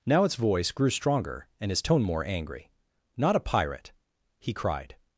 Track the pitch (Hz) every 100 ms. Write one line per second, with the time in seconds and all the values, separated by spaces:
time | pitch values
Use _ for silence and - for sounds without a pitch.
0 | - 160 196 - 113 90 87 - 131 -
1 | 147 143 78 64 - _ 104 92 - 165
2 | 101 80 78 92 76 64 - _ _ _
3 | _ - 151 208 - 110 76 67 - _
4 | _ _ _ _ - 104 101 73 - -
5 | _